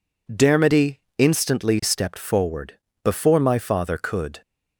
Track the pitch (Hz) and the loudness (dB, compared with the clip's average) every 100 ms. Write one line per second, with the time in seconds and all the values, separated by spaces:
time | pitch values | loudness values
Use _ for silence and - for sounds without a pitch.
0 | _ _ - 107 139 151 156 151 143 139 | _ _ -16 2 4 4 4 2 0 -4
1 | _ - 139 156 - 127 110 110 - - | _ 0 2 2 -2 -2 0 0 -2 -4
2 | 92 - - 104 87 78 69 _ _ _ | -6 -8 -2 -2 -2 -6 -12 _ _ _
3 | 104 - 156 160 135 123 - 98 87 82 | -4 0 2 2 2 -2 -2 -4 -2 -6
4 | - 101 73 - _ _ _ | -6 -6 -6 -12 _ _ _